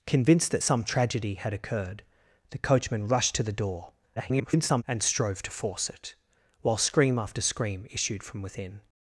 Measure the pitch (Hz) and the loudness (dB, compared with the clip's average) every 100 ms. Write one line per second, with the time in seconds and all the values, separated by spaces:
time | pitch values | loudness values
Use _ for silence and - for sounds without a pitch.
0 | - 139 123 170 - 113 - 123 107 131 | 2 4 6 6 4 0 2 0 2 0
1 | 123 117 104 95 113 104 - 113 92 101 | 2 0 -4 -4 -6 -6 -4 -4 -4 -10
2 | _ _ _ _ _ - - 131 - 110 | _ _ _ _ _ -6 4 4 4 -4
3 | 104 127 - - 107 101 104 87 85 _ | 0 2 2 0 -2 -2 -4 -4 -10 _
4 | _ - - 131 117 165 - 131 - 117 | _ -10 0 0 2 2 4 0 0 -2
5 | - - 107 95 - - 110 90 - - | 0 0 -2 -2 -8 -6 -6 -4 -6 -8
6 | - - _ _ _ _ 120 110 - - | -16 -18 _ _ _ _ -2 0 2 4
7 | 135 120 104 - - - 110 92 110 - | 4 2 -2 -2 -4 -2 -4 -4 -8 -6
8 | - 101 - 104 95 - 95 101 _ _ | -4 -4 -8 -10 -8 -8 -10 -12 _ _